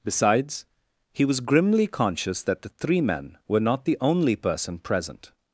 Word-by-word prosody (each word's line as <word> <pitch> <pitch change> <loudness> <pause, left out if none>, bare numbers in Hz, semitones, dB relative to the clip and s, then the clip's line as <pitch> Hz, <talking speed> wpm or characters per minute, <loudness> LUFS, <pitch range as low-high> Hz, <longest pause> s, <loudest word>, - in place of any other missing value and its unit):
Besides, 120 +7 +2 0.5
he 140 - +1
was 140 -1 +1
grimly 190 - +4
conscious 95 - -2
that - - -2
the - - -13
three 170 +2 -1
men 75 - -3
were 105 +2 +2
not 120 +5 0
the 160 - 0
only 150 -4 +2
person 85 -3 -3
present. - - -5
130 Hz, 165 wpm, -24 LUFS, 105-160 Hz, 0.5 s, grimly